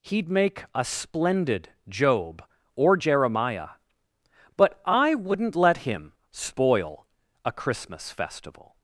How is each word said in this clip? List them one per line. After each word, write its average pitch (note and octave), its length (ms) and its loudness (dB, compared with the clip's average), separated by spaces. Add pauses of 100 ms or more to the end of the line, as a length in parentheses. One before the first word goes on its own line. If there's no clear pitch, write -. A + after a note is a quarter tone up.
He'd G3 280 -4
make G3 440 -2
a B2 100 0
splendid E3 840 -2 (180)
Job G2 560 -2 (320)
or F3+ 220 4
Jeremiah, A#2+ 760 0 (840)
but - 280 4
I C4+ 300 2
wouldn't F#3+ 420 -4
let E3+ 220 4
him D#2 360 -8 (180)
spoil G#2+ 760 0 (380)
a A#2+ 80 -2
Christmas - 580 -8
festival!" - 760 -12